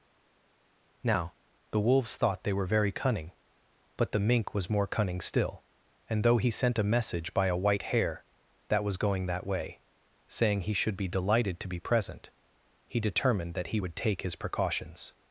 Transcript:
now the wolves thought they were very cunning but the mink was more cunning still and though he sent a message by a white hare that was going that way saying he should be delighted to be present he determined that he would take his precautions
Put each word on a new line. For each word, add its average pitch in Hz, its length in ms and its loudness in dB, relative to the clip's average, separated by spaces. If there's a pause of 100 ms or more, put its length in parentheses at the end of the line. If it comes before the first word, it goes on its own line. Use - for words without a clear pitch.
(1000)
now 92 320 0 (380)
the 107 80 2
wolves 120 360 2
thought 101 280 0
they 101 100 0
were 95 120 0
very 104 260 2
cunning 92 400 -2 (640)
but - 160 -2
the 107 80 0
mink 113 340 2
was 98 160 -2
more 101 180 2
cunning 90 340 -2
still - 420 -2 (460)
and 107 140 0
though 117 140 6
he 113 120 2
sent 120 280 2
a 104 140 2
message 101 400 0
by 98 140 0
a 90 100 0
white 101 280 0
hare 90 420 -2 (420)
that 104 160 2
was 101 140 0
going 95 280 0
that 90 200 -2
way 87 340 -4 (480)
saying 104 340 2
he 101 120 -2
should 98 240 -2
be 95 100 -2
delighted 98 520 0
to - 80 -6
be 90 120 -4
present - 520 -2 (540)
he 120 140 -2
determined 101 540 0
that 87 140 -4
he 110 120 0
would 92 180 -2
take - 280 0
his 90 120 -4
precautions - 800 -4 (180)